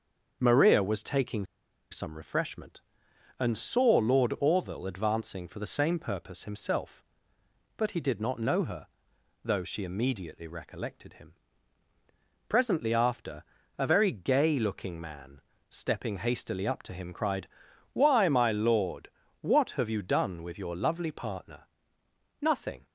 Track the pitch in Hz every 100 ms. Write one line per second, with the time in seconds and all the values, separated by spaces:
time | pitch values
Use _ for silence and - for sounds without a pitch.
0 | _ _ _ _ 123 123 202 123 98 107
1 | - 139 131 107 95 _ _ _ _ -
2 | 82 78 - 160 160 - 67 - _ _
3 | _ _ _ _ 120 113 - 247 262 156
4 | 110 135 120 - 143 180 110 73 92 92
5 | 107 110 - 95 87 104 101 - 151 170
6 | - 92 - 90 - 104 - 156 73 -
7 | _ _ _ _ _ _ _ - 214 175
8 | 139 101 110 127 113 175 135 82 71 _
9 | _ _ _ _ 113 101 87 - 90 95
10 | 127 110 85 - 82 82 - 82 123 _
11 | 80 - 80 _ _ _ _ _ _ _
12 | _ _ _ _ _ 226 247 - 113 113
13 | 120 120 - 76 - _ _ - 135 175
14 | 208 110 90 131 160 143 107 - 98 82
15 | 82 73 67 69 _ _ _ - - 110
16 | 117 98 117 123 - 95 101 131 - 90
17 | 90 90 104 98 92 _ - - _ 226
18 | 294 254 185 131 117 107 113 113 92 73
19 | - _ _ _ 151 220 - - 110 110
20 | 92 143 127 85 87 85 90 87 123 170
21 | 165 - 117 95 - 76 _ _ _ _
22 | _ _ _ _ 302 285 - 65 _